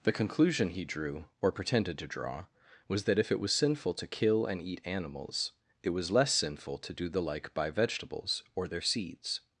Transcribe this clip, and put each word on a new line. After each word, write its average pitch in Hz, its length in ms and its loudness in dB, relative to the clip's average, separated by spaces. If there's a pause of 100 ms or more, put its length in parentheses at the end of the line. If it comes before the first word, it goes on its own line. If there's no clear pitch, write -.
The 113 80 4
conclusion 113 580 2
he 87 140 -6
drew, 76 420 -6 (160)
or 95 100 4
pretended 92 480 0
to 76 80 -8
draw, 65 380 -6 (420)
was 101 160 -2
that 101 160 4
if - 120 2
it - 80 4
was 98 140 0
sinful 147 420 2
to 87 120 -6
kill 110 380 4
and 95 160 -4
eat 87 220 -6
animals, 82 680 -4 (320)
it 95 60 2
was 87 200 0
less 131 240 6
sinful 73 460 -2
to - 140 -10
do 85 140 -4
the 87 140 0
like 76 320 -4
by 78 160 0
vegetables, - 720 -2 (120)
or 90 120 -2
their 85 140 -4
seeds. - 600 -4 (180)